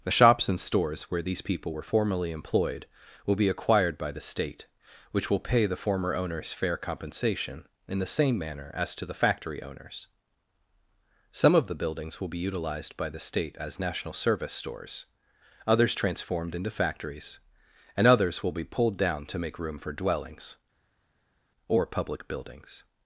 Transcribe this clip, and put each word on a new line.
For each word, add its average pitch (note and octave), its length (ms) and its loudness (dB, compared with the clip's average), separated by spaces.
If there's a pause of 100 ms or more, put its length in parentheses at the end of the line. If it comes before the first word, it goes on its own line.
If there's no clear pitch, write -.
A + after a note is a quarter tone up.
The F#2+ 80 -2
shops - 400 8
and F#2 120 0
stores D#2+ 440 0
where E2+ 180 -2
these F2+ 180 -2
people E2 320 -2
were D#2 120 -6
formerly F#2 520 0
employed D#2+ 540 0 (400)
will G2+ 100 4
be G2+ 120 4
acquired F#2 500 4
by D2+ 120 -4
the D2 100 -8
State, - 460 -6 (460)
which G2+ 180 -2
will G2 100 2
pay A#2 260 2
the F#2 100 -2
former F#2 400 0
owners E2+ 360 -4
fair F2 240 0
compensation E2+ 880 -4 (220)
in G2 120 -2
the F#2 60 0
same C3+ 320 2
manner D2+ 360 -6
as - 220 -2
to - 100 -6
the D#2+ 80 -8
factory F2+ 480 0
owners. - 460 -12 (1200)
Some D3+ 240 4
of D#3 140 4
the E2+ 80 -4
buildings D#2+ 440 -4
will F#2 80 -2
be E2+ 100 -6
utilized E2 580 -4
by E2 120 -4
the D#2 120 -8
State D#2+ 400 -2
as D2+ 200 -8
National F2 340 -4
Service G2+ 400 0
Stores, - 520 -8 (600)
others A2+ 280 6
transformed F2 640 -2
into F#2+ 140 -2
factories D#2 680 -4 (560)
and G#2+ 120 6
others G2+ 340 4
will F#2 100 0
be E2 120 -4
pulled A2+ 340 0
down E2 260 0
to - 140 -4
make E2+ 220 -4
room D#2 180 -4
for D#2 140 -6
dwellings, D2+ 640 -4 (1120)
or F2+ 200 2
public D#2+ 400 -6
buildings... - 560 -10 (220)